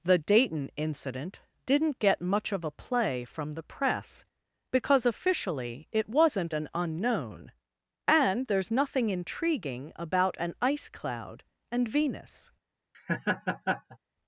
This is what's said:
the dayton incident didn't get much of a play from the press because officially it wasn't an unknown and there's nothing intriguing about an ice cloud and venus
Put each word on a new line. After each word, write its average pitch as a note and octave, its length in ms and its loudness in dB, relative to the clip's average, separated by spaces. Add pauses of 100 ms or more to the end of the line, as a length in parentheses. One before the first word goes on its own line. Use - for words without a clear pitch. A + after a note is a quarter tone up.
the F3+ 140 6
dayton E3 580 2
incident D3 640 -6 (240)
didn't D4 340 2
get G3 220 4
much F#3 300 0
of F3+ 120 -2
a D#3 80 -2
play E3 520 -2
from D3+ 280 -6
the D3+ 120 -8
press - 640 -4 (460)
because C4 320 4
officially D3+ 880 -2
it A3 160 0
wasn't G#3+ 460 2
an D#3 220 -2
unknown D#3 760 -2 (560)
and B3+ 380 4
there's G3 260 0
nothing B3+ 380 2
intriguing F3+ 880 -2
about F3+ 420 0
an E3+ 240 -2
ice C#4+ 280 0
cloud A#2 540 -6 (280)
and A#3+ 160 2
venus - 640 -2 (1800)